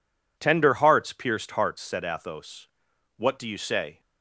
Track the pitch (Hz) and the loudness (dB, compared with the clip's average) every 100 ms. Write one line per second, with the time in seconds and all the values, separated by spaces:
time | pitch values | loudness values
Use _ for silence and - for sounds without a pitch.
0 | _ _ _ _ 143 165 151 120 151 135 | _ _ _ _ 0 4 4 6 6 4
1 | - - 127 107 - - 98 - - 95 | 2 -8 -4 -4 -4 -2 -2 -2 -8 -6
2 | 87 80 90 78 - - - _ _ _ | -6 -6 -8 -12 -14 -20 -20 _ _ _
3 | _ _ 120 135 117 98 - 107 76 - | _ _ -2 -2 -10 -10 -4 -4 -4 -12
4 | _ _ | _ _